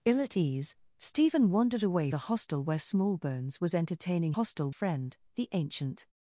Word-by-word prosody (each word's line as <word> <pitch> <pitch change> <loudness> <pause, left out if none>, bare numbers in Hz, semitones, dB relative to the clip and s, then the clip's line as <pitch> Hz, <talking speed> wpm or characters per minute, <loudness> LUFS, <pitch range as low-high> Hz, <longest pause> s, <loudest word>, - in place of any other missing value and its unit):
Ill 235 +3 +5
at 275 -6 -2
ease, 145 -5 0 0.2
Stephen 305 - +4
wandered 235 +3 +3
away 180 -7 +2
the 150 - -1
hostel 170 -11 -1
where 155 +1 0
Smallbones 155 -8 0
was 175 0 +1
entertaining 170 -1 0
hostel 165 -11 -1
friend, 135 -5 -3 0.2
the 245 0 -3
Ancient. 145 -6 -2
175 Hz, 155 wpm, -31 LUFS, 150-215 Hz, 0.2 s, Ill